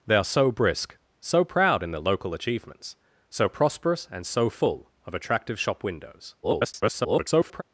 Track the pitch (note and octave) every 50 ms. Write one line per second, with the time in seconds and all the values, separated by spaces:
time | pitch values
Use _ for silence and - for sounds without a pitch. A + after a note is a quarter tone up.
0 | _ - A2 G#2 F#2+ - - D3 C3+ C3 A2+ - A#2+ F#2 D2 - - - - _
1 | _ _ _ _ - - - E3+ F3+ - - F3 F#3+ F#3 C#3+ F2+ F2+ E2+ E2 D2+
2 | D#2 F#2 G2 F#2 - F#2 E2 D#2+ - A#2+ A#2+ A2 - - - _ - - - _
3 | _ _ _ _ _ _ - - A2+ F#2+ - - D3 D3+ - - - E3 F3 E3
4 | - _ - F2+ F2 - - B2 A#2 A2+ - - D#3 A#2 D2+ - - _ _ _
5 | _ - - F2+ - - A#2+ A2 - - A2+ - - - G2 _ - G2+ F2 D2+
6 | D#2 - - - - - - _ - - F2+ D2+ - - - - - G#2 - -
7 | B2 B2+ C3 - E2 - - D#3+ E3+ - - - - _